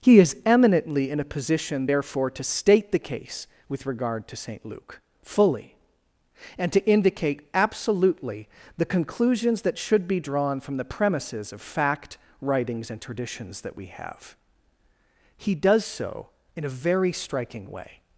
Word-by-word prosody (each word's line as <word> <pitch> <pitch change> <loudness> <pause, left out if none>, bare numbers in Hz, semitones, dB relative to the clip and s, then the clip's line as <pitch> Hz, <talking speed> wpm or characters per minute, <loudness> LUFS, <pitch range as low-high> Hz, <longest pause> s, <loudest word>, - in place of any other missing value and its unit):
He 245 -3 +10
is 175 -8 +9
eminently 165 - +5
in 150 - -2
a 145 - -3
position, 145 -1 -2
therefore, 140 -1 0
to 135 - -10
state 205 +9 +4
the 180 - +2
case - - -9 0.2
with 135 -1 -8
regard 115 -5 -4
to - - -13
Saint - - -11
Luke - - -15 0.2
fully, - - +2 0.8
and 175 -1 -2
to 195 - +3
indicate 190 -9 +3
absolutely 185 - +1 0.3
the 165 - +1
conclusions 230 +6 0
that - - -1
should 210 -5 +1
be 190 -2 -1
drawn 140 -2 -2
from 140 0 -7
the 125 - -4
premises 140 - -2
of 100 +1 -15
fact, 145 +4 -2 0.2
writings, 125 -4 -2
and 110 -2 -10
traditions 120 -5 -9
that - - -11
we 95 -2 -12
have. 90 - -14 1.0
He 205 - -2
does 200 +5 +4
so 220 - -8 0.3
in 165 -3 -7
a - - -3
very 175 +8 0
striking 120 -9 -7
way. - - -15
145 Hz, 150 wpm, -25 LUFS, 130-195 Hz, 1.0 s, He